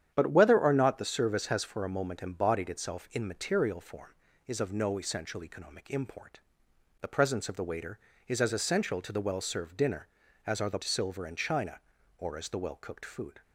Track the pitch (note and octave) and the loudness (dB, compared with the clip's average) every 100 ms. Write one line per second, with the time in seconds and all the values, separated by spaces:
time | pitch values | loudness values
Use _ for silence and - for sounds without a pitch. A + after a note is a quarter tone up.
0 | _ - C#3 D3+ G#3+ A#3 D3 C#3 C3 - | _ 0 6 8 8 8 6 6 4 2
1 | G#2 - A2+ G#2 - G#2+ - A2 F#2+ F#2+ | -4 0 2 0 0 -2 -2 -4 -4 -2
2 | F#2 F2 F#2 F2+ G2+ A2 F2+ E2+ - F2+ | -4 -4 -8 2 2 4 0 -6 -6 -8
3 | - - G#2 E2+ - G3 B2 F2 - D2 | -8 -6 -6 -6 0 2 2 0 -12 -16
4 | - _ _ _ - A#2 G2+ G#2 G#2+ G2 | -16 _ _ _ -10 -4 -2 0 0 0
5 | - F#2+ D#2+ F2 E2 - D2 D2 - C#3 | -4 -6 -6 -10 -12 -14 -16 -18 -6 -4
6 | B2+ - - - _ _ _ _ _ _ | -4 -10 -18 -20 _ _ _ _ _ _
7 | - - C#3 A#2 - G2+ F2 E2 E2 G#2+ | -4 4 4 4 -4 -4 -4 -4 -6 -12
8 | _ _ - A#2+ A#2 G#2+ - F#3 - F#2 | _ _ -6 2 2 2 0 0 0 -4
9 | - G#2 G2+ F#2 - G2 E2 F#2 C#3+ D#2+ | -2 -2 -2 -2 -4 -6 -6 0 0 0
10 | - _ _ _ - A2 G#2 G2 - - | -10 _ _ _ -4 -2 0 -2 -2 -2
11 | F#2+ F#2 E2 E2+ - D#3 F#2 - _ _ | -2 -4 -8 -6 -2 -2 -2 -8 _ _
12 | _ _ F2 D2+ - G2+ F2 C#2 - - | _ _ -8 -8 -6 -6 -6 -8 -14 -14
13 | - - D#2 - _ | -12 -10 -10 -12 _